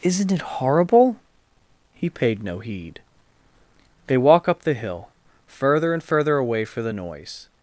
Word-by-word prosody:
"Isn't 185 +2 0
it 185 -5 0
horrible!" 175 - +3 0.8
He 175 - -5
paid 115 -9 -2
no 90 -3 -8
heed. 95 -7 -12 1.1
They 130 - +2
walk 160 +7 +5
up 175 0 -1
the 155 - 0
hill, 110 -9 -10 0.4
further 155 +5 +1
and 165 -1 -4
further 150 -2 +1
away 115 -4 -2
for 115 +2 -9
the 115 -1 -5
noise. 85 -7 -12
140 Hz, 150 wpm, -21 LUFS, 110-170 Hz, 1.1 s, walk